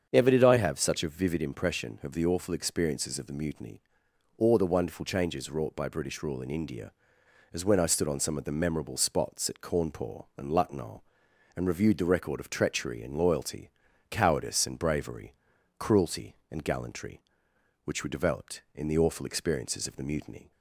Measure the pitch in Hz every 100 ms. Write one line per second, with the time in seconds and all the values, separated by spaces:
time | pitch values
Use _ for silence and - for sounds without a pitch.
0 | _ 131 127 127 123 120 90 69 - 76
1 | 82 73 92 82 73 - 90 - 58 53
2 | 71 80 82 90 - 82 - - 82 65
3 | - 67 64 71 76 - 58 52 _ _
4 | _ _ _ - 113 113 92 90 87 -
5 | 85 98 87 71 65 76 76 - 71 80
6 | 69 - 78 64 64 78 73 58 50 _
7 | _ _ _ _ _ 85 92 98 82 -
8 | 78 71 - 73 73 73 87 80 64 65
9 | - 90 67 - - - - 90 80 -
10 | 60 - - - 69 85 - 69 57 52
11 | _ _ _ _ _ - 90 85 107 98
12 | 87 90 - 69 - - 101 - 67 58
13 | 58 71 87 76 - - - _ _ _
14 | _ 107 92 71 58 - - 64 82 76
15 | 64 58 50 _ _ _ _ _ - 104
16 | 85 - 53 _ _ 78 71 65 58 -
17 | 57 - _ _ _ _ _ _ - -
18 | 73 71 85 55 - - _ - 76 78
19 | 80 - 67 - 85 71 55 - 65 -
20 | 67 76 - 52 - _